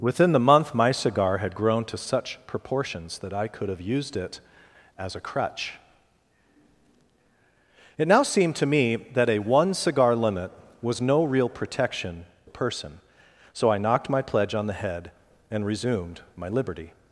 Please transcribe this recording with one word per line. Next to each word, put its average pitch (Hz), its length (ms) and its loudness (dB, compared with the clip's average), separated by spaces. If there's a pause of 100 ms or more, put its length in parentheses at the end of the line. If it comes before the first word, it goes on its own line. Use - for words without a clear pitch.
Within 170 300 4
the 143 80 6
month 143 340 6
my 120 180 4
cigar 98 460 0
had 95 160 -4
grown 110 320 2
to - 120 -10
such - 500 -4
proportions - 720 -6
that 95 140 -10
I 104 140 -4
could 107 220 -6
have 90 120 -6
used 127 360 -4
it 90 220 -8 (580)
as 95 180 -10
a 85 60 -10
crutch. - 520 -6 (2250)
It 156 80 2
now 220 160 6
seemed 180 320 2
to 151 100 0
me 139 300 4 (180)
that 120 160 4
a 107 100 2
one 143 360 2
cigar 131 400 2
limit 101 360 -2 (300)
was 117 220 -2
no 143 200 4
real 131 260 0
protection 92 760 -6 (180)
a - 40 -20
person, 90 520 -8 (540)
so 120 160 2
I 104 80 2
knocked 110 320 0
my 135 100 0
pledge 107 360 -2
on 104 100 -4
the 104 80 -4
head 87 380 -8 (400)
and 107 120 -4
resumed 101 580 -4 (140)
my 87 120 -10
liberty. 92 440 -6 (200)